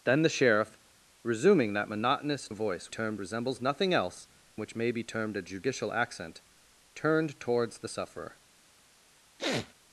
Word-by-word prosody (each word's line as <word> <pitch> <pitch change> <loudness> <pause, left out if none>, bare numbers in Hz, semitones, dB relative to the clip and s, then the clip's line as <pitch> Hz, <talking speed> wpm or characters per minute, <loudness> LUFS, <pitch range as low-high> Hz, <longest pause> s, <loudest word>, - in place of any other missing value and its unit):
Then 130 +6 +5
the 160 - +6
sheriff, 110 -8 +4 0.4
resuming 120 - +5
that 105 +1 -1
monotonous 130 +6 0
of 110 - -10
voice 110 +1 -4
termed 110 -2 -4
resembles 115 +6 -4
nothing 145 +8 +2
else, 90 - 0 0.3
which 105 - -9
may 115 +1 +1
be 115 -1 -3
termed 110 -1 -4
a 100 - -3
judicial 95 +1 -4
accent, - - -3 0.5
turned 155 -1 +1
towards 120 -1 0
the - - -9
sufferer. - - -9
115 Hz, 140 wpm, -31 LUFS, 105-140 Hz, 0.5 s, the